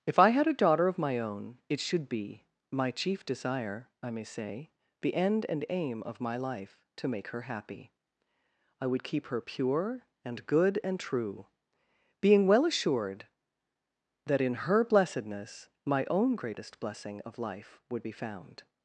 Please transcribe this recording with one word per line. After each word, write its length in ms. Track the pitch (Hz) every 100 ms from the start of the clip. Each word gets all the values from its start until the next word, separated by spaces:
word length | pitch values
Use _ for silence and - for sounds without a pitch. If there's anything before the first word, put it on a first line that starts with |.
| -
If 100 | 151
I 140 | 196
had 160 | 254 302
a 60 |
daughter 340 | 294 185 156 180
of 100 | 180
my 220 | 147 123
own, 400 | 110 101 104 123 _
it 100 | 147
should 300 | - 175 139
be 360 | 113 104 107 _ _ _
my 180 | 135 127
chief 340 | - 180 196
desire 680 | - 127 127 131 110 104 127 _
I 80 | 123
may 140 | 113
say, 480 | 107 - 104 104 156 _ _ _
the 120 | 147
end 320 | 160 190 220 -
and 160 | 156 -
aim 320 | 180 147 113
of 180 | 98 -
my 160 | 120 120
life, 500 | 131 117 98 _ _ -
to 120 | 143
make 200 | 110 -
her 140 | 120
happy. 500 | 123 110 - 101 - _ _ _ _ _ _ _ _ _
I 60 | 131
would 180 | 127
keep 220 | - 151 -
her 160 | 120
pure, 680 | - - 127 143 202 254 _ _
and 220 | 127 120 -
good 320 | 147 190 202
and 160 | 190 185
true; 460 | - 127 110 101 - _ _ _ _ _ _ _
being 260 | 196 202 190
well 180 | 214
assured 600 | 330 - 175 127 98 98 - _ _ _ _ _ _ _ _ _
that 160 | - 139
in 280 | 127 117 127
her 160 | 208
blessedness 840 | 233 208 185 131 107 101 104 - - _
my 220 | - 139 -
own 280 | 180 254 240
greatest 420 | 120 101 107 -
blessing 420 | 110 104 107 101
of 140 | 113 107
life 460 | 110 95 - - _
would 140 | 120
be 100 | 113
found. 520 | - 117 101 - - _ _